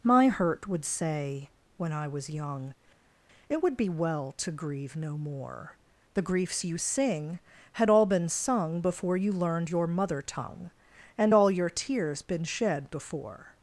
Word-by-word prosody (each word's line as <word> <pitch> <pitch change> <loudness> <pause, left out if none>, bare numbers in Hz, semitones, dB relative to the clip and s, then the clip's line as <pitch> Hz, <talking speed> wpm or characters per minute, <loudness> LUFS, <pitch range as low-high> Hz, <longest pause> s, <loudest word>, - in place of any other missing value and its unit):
My 250 +2 +8
hurt 185 -4 0
would 175 -6 -3
say, 140 -4 -3 0.3
when 175 -3 -3
I 150 0 -4
was 145 0 -7
young, 140 -3 -7 0.8
"It 310 +4 -1
would 355 -8 +2
be 225 -5 +1
well 160 -5 -2
to 180 - -2
grieve 145 -2 -7
no 155 -2 -5
more. 145 -3 -9 0.4
The 200 - +1
griefs 185 +1 0
you 170 -1 -3
sing 175 - 0 0.3
had 225 -2 +3
all 215 0 +9
been 185 -4 +2
sung 170 - 0
Before 180 0 0
you 200 +3 +1
learned 170 -2 -1
your 170 -1 +1
mother 170 -4 -1
tongue, 180 +4 -9 0.5
And 215 +1 +6
all 200 -2 +9
your 175 -2 +1
tears 160 - -2
been 170 -3 -3
shed 160 - -1
before." - - -10
170 Hz, 165 wpm, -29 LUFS, 150-195 Hz, 0.8 s, all